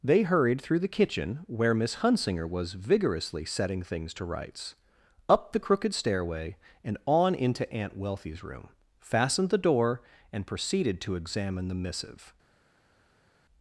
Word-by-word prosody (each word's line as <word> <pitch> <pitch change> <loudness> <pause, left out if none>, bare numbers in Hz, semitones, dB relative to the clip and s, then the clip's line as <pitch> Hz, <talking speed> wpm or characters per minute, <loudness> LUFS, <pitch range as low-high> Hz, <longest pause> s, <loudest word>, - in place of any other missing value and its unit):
They 210 - +6
hurried 135 - +4
through 165 +4 +1
the 195 +3 -3
kitchen 170 - +1
where 115 -3 +2
Miss 110 0 0
Hunsinger 100 - +2
was 90 +1 -4
vigorously 115 - 0
setting 95 -1 -2
things 85 -2 -7
to 95 - -7
rights, 90 +1 -8 0.6
up - - +6
the 225 - +1
crooked 200 +1 +2
stairway 85 - -2 0.3
and 105 - -4
on 170 +6 +5
into 125 -3 -1
Aunt 105 -4 -6
Wealthy's 100 -4 -7
room, - - -13 0.3
fastened 180 +9 +2
the 215 - +4
door 120 -9 +3 0.3
and 100 -4 -6
proceeded 185 - -1
to 95 -3 -3
examine 90 +1 -4
the 95 - -5
missive. 90 -1 -7
110 Hz, 145 wpm, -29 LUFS, -, 0.6 s, They